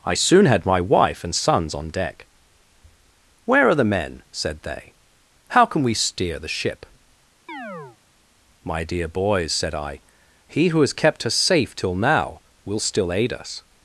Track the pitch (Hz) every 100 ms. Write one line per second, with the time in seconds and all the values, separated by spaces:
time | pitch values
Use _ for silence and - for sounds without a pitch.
0 | 87 90 - 180 185 101 95 92 92 151
1 | 87 - 87 - - 131 80 71 80 92
2 | 92 - - _ _ _ _ _ - _
3 | _ _ _ _ - 269 254 156 110 95
4 | 69 64 _ - 90 76 - 67 - _
5 | _ _ _ _ _ 247 233 175 127 107
6 | - - 90 71 - - - - - _
7 | _ _ _ _ - 285 226 180 135 113
8 | _ _ _ _ _ _ 87 82 85 90
9 | 82 92 101 98 80 - 82 78 73 69
10 | _ _ _ _ _ - 175 160 135 -
11 | 160 - 117 - - 180 104 - 98 90
12 | 120 151 69 - _ _ - 104 - -
13 | 87 90 117 - - - _ _